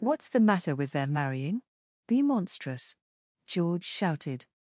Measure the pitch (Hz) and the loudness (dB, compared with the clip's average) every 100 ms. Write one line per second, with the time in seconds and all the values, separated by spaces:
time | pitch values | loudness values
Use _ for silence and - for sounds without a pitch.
0 | 226 311 - 254 214 190 - 135 139 143 | 0 0 0 4 6 4 0 -2 -2 -2
1 | 139 147 139 131 139 226 _ _ _ _ | 0 0 0 -2 -2 -4 _ _ _ _
2 | - 247 285 247 180 - 139 127 - - | 0 2 4 2 -2 -6 -8 -6 -8 -12
3 | _ _ _ _ - 180 170 175 - - | _ _ _ _ -6 0 0 0 -4 -2
4 | 190 151 - 127 - _ | 0 0 -4 -8 -10 _